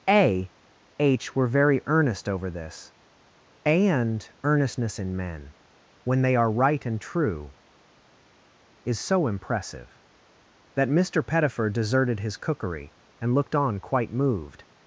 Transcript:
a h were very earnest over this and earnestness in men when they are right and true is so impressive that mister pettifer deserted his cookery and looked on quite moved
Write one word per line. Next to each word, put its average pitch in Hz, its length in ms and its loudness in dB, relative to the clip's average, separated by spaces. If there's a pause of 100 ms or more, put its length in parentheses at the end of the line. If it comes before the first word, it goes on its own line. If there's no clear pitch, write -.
a 117 420 4 (480)
h 139 360 0
were 131 120 2
very 139 380 4
earnest 147 420 2
over 95 220 -2
this 82 420 -12 (720)
and 151 680 2 (120)
earnestness 143 540 0
in 92 180 -4
men 80 380 -8 (500)
when 131 200 2
they 127 120 2
are 117 160 4
right 135 360 0
and 113 120 -4
true 82 540 -4 (1300)
is 117 140 -2
so 185 260 0
impressive 98 760 -6 (760)
that 135 140 0
mister 165 340 2
pettifer 135 480 0
deserted 117 480 0
his 104 180 -6
cookery 85 560 -6 (260)
and 120 140 0
looked 139 220 0
on 131 240 0
quite 120 340 -2
moved 110 520 -2 (220)